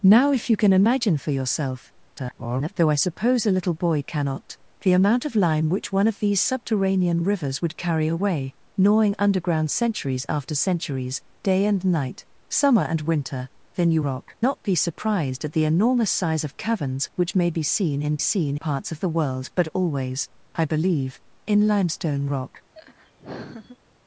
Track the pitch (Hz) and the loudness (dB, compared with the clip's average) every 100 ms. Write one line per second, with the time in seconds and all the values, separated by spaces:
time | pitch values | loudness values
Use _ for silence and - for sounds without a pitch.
0 | 190 220 285 269 - 220 208 190 214 254 | 8 6 4 0 0 2 4 4 4 2
1 | 220 151 - 135 131 - 139 131 - - | 0 -2 -2 -2 -2 -4 -4 -6 -14 -20
2 | - - 127 - 120 123 139 - 160 147 | -20 -10 -10 -6 -4 -4 -4 0 2 2
3 | 180 - 233 254 214 185 175 165 175 151 | -2 -2 0 2 2 0 0 0 0 0
4 | - 156 143 131 - - - _ 190 180 | -2 -2 -2 -4 -10 -20 -20 _ 2 4
5 | 196 240 294 220 175 156 156 196 - 196 | 4 2 0 2 2 2 2 -2 -2 0
6 | 214 208 208 202 - 254 - 208 190 190 | 0 0 -2 0 -2 -4 -2 0 2 2
7 | 180 170 170 202 139 135 165 - 175 160 | 2 2 0 0 -2 -2 -4 -4 -2 0
8 | 156 165 202 156 135 _ - - 196 214 | 0 0 0 -2 -4 _ -8 2 4 4
9 | 214 196 202 185 175 160 156 - 233 214 | 2 2 0 2 0 0 0 0 -2 -2
10 | 139 127 - 151 - 151 - 170 - 135 | -4 -4 -2 -4 -2 -4 -2 -2 -2 -4
11 | 127 135 - _ 196 190 208 196 185 165 | -4 -8 -12 _ -2 0 2 0 2 0
12 | 131 - - - _ - 285 226 156 160 | -2 -6 -18 -20 _ 0 4 4 2 -2
13 | 151 160 - 131 127 - - - 170 160 | 0 -2 -2 -6 -8 -14 -10 0 2 2
14 | 143 131 - - 254 - - 180 - - | 0 -4 -8 -2 -2 0 -2 -2 -2 -4
15 | 220 208 135 131 151 160 156 160 233 247 | -2 0 -2 -4 -2 0 2 2 2 2
16 | 220 - 170 156 147 - 220 226 135 131 | 0 -2 -2 -2 -4 -6 -4 -2 -2 -4
17 | - - 175 185 175 160 151 - 175 143 | -6 -4 0 2 0 0 -4 -2 -2 0
18 | 147 151 - 202 147 143 156 139 - 156 | -2 -2 -2 -2 -2 -2 -2 -4 -4 -4
19 | 185 160 143 131 127 - 160 190 180 143 | -2 0 -2 -2 -4 -2 -2 0 0 0
20 | 127 131 - - - - 147 156 180 156 | -4 -6 -8 -14 -10 -4 0 0 2 0
21 | 131 - - - - 208 214 208 175 - | -2 -8 -20 -16 0 2 4 2 0 -2
22 | 160 139 139 139 127 - _ - - _ | -2 -2 -2 -4 -6 -12 _ -20 -20 _
23 | _ _ - - - 226 202 247 _ _ | _ _ -14 -12 -12 -16 -18 -20 _ _